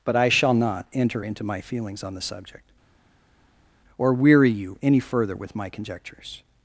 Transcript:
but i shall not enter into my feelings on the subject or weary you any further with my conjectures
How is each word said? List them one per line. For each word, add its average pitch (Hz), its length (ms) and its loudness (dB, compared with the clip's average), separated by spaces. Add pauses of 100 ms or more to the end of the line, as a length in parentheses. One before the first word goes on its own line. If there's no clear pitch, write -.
but 120 100 -2
i 123 140 4
shall 127 240 2
not 113 400 0
enter 120 320 -2
into 104 200 -10
my 101 180 -6
feelings 107 420 -10
on 95 120 -10
the 92 60 -12
subject - 440 -14 (1300)
or 131 160 2
weary 139 380 6
you 98 320 -8
any 139 160 4
further 113 360 -2
with 101 200 -12
my 101 140 -8
conjectures - 760 -14 (220)